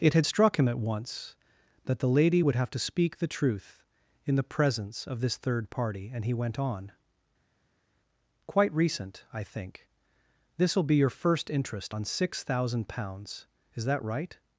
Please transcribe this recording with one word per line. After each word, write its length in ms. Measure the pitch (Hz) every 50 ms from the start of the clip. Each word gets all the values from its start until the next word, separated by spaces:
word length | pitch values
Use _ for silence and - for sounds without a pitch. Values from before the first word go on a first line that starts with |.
It 140 | 175 156 -
had 100 | 165
struck 360 | 151 - - - 220 214 - -
him 100 | 135 123
at 100 | 120 120
once 560 | 110 113 110 107 117 - - - - - _ _ _ _ _ _ _ _ _ _ _
that 140 | - 131 -
the 80 | -
lady 340 | 127 127 143 156 170 165 175
would 160 | 170 147 127
have 140 | 117 127 -
to 80 | - 123
speak 380 | - - _ - 170 165 -
the 100 | _ 170
truth 560 | - - - 151 131 110 98 - - - _ _ _ _ _ _ _ _ _ _
in 80 | 143 139
the 80 | 135
presence 640 | 127 _ - - 151 139 117 117 104 101 117 - -
of 140 | - 131 117
this 180 | 123 123 - -
third 320 | - 143 120 117 110 -
party, 400 | - - 120 110 101 98 95 110
and 140 | 131 120 104
he 80 | 120 123
went 240 | 117 120 117 110 -
on: 340 | 139 131 110 95 98 101 _ _ _ _ _ _ _ _ _ _ _ _ _ _ _ _ _ _ _ _ _ _ _ _ _ _ _ _ _ _ _
"Quite 260 | - - 202 202 208
recent, 520 | 165 156 170 160 - - 95 98 95 - _ _
I 100 | - 113
think. 460 | 101 - - 110 92 95 - - _ _ _ _ _ _ _ _ _ _ _ _ _ _ _ -
This'll 260 | 180 170 - 196 165
be 120 | 135 151
your 140 | 147 139 127
first 400 | - - - 170 170 156 - -
interest 460 | 156 139 131 - - 101 - - 110
on 100 | 107 107
six 400 | - - - 180 180 - - -
thousand 440 | - 131 123 127 120 120 120 107
pounds? 600 | - - - 107 98 95 98 104 - - - - _ _ _ _ _ _
Is 120 | 120 110
that 180 | 123 143 135 -
right?" 340 | 107 110 127 170 - - _ _ _ _